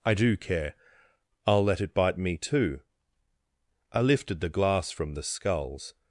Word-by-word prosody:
I 110 - +4
do 110 0 +3
care. - - -3 0.7
I'll 105 -1 +6
let 100 -1 +2
it 100 - -4
bite 95 -2 +3
me 90 -2 -2
too. 125 - 0 1.1
I 115 - +1
lifted 130 - +2
the 90 - -2
glass 95 +1 +1
from 75 -2 -6
the 75 - -8
skulls. - - -3
100 Hz, 155 wpm, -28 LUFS, 90-115 Hz, 1.1 s, I'll